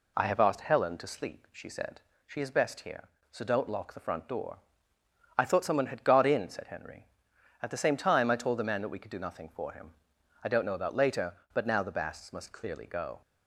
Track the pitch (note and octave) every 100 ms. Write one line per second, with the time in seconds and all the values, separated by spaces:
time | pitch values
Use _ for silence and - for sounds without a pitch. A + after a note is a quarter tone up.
0 | _ - G2+ G2+ G#2 - - D3+ F2 F2
1 | F#2+ - G#2+ B1 _ - - - - -
2 | _ _ _ - C3+ D3 A#2 - - -
3 | - _ _ - A#2 B2 B2 G#2 - -
4 | - E2 - B2 - E2 _ _ _ _
5 | _ _ _ - B2+ F3+ - D3+ C3 A#2+
6 | - C3 C3+ C#3+ F2 - - - - -
7 | _ _ _ _ _ _ A#2 C3 D#3+ C#3
8 | G3 D3+ A#2+ A#2+ B2+ A#2 A2 G2+ G2+ G2
9 | A2 G#2+ F2+ - D#2+ - D2+ - D#2 _
10 | _ _ _ _ G#2+ A#2 G2 F#2 F2+ A#2+
11 | C3+ A#2 F2 - _ B2+ A2+ G#2+ F#2+ F2+
12 | D#2 - - F2+ - - G#2+ D2 A1+ F2
13 | D2 A#1 _ _